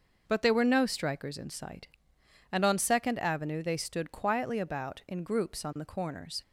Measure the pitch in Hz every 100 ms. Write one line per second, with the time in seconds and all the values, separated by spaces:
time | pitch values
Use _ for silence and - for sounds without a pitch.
0 | _ _ _ 220 233 226 247 262 262 -
1 | 156 143 143 143 143 - - - - _
2 | _ _ _ - _ 185 202 196 - 240
3 | 247 233 175 156 151 156 165 165 - 165
4 | 160 - 208 226 254 233 175 143 131 -
5 | - 180 170 220 185 - 151 147 151 -
6 | 170 110 160 - -